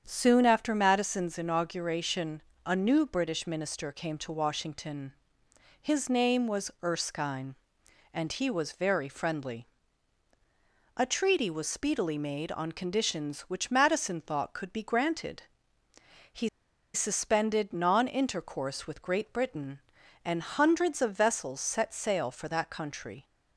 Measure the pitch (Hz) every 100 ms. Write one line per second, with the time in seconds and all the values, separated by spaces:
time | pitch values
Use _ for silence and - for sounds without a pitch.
0 | - - 247 247 240 220 - 214 196 196
1 | 202 202 175 165 170 165 170 185 170 165
2 | 165 190 160 156 - _ - 185 202 294
3 | 294 185 165 156 - 156 151 - 151 -
4 | 170 151 - 156 151 147 160 143 156 147
5 | 135 _ _ _ _ _ - _ - 302
6 | - 247 247 247 233 202 - _ 175 165
7 | - - 143 131 135 135 _ _ _ _
8 | _ 160 160 - 269 185 147 - 185 185
9 | 139 - 165 156 135 117 - _ _ _
10 | _ _ _ _ _ _ _ _ _ -
11 | 254 - 381 381 214 156 151 - 285 -
12 | 170 151 147 143 151 - 160 - 180 202
13 | - 165 147 143 - 185 - 254 294 320
14 | - 170 - 151 - - 190 220 214 233
15 | 294 320 - - - _ _ _ _ -
16 | _ - - - 220 _ _ _ _ -
17 | 214 185 - 214 220 214 202 170 175 202
18 | 254 254 269 185 - - 135 - - 147
19 | - 185 214 233 254 156 139 139 _ _
20 | - _ - 170 - - 302 330 349 -
21 | 233 190 220 - 139 135 - - 226 -
22 | - 185 123 - 160 160 156 - 151 -
23 | 120 110 _ _ _